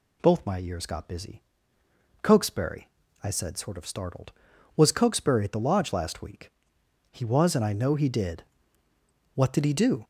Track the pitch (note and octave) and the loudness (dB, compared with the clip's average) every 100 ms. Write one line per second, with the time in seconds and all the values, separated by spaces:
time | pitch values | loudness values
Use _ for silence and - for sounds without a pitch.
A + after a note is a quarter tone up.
0 | _ _ E3 F3 - F#2 F2+ F2 - D#2+ | _ _ 2 2 -2 -6 -6 -10 -8 -10
1 | - F2 F#2+ - _ _ _ _ _ _ | -8 -12 -12 -18 _ _ _ _ _ _
2 | _ _ - G#3 - - E2+ - - _ | _ _ 4 4 4 -4 -6 -8 -18 _
3 | _ _ G2+ - E2 E2+ - F2 - - | _ _ -6 -6 -6 -8 -10 -12 -10 -10
4 | F2+ - - _ _ _ _ - D3+ - | -10 -12 -20 _ _ _ _ 4 4 6
5 | A#3+ - - A#2+ G2+ A2 A#2+ G3+ D#3 F#2 | 0 2 0 0 0 -2 0 0 0 -4
6 | D#2+ - F#2+ G#2 - _ _ _ _ _ | -4 -8 -14 -16 -20 _ _ _ _ _
7 | _ - A#2 C3 F3 D3+ G#2+ G2+ C3 D3 | _ -10 0 2 2 2 0 0 0 0
8 | D3 A#2 F#2 E2 - _ _ _ _ _ | 0 0 -4 -6 -16 _ _ _ _ _
9 | _ _ _ - C3 - D3 C#3+ B3 D3+ | _ _ _ 0 0 2 0 2 2 2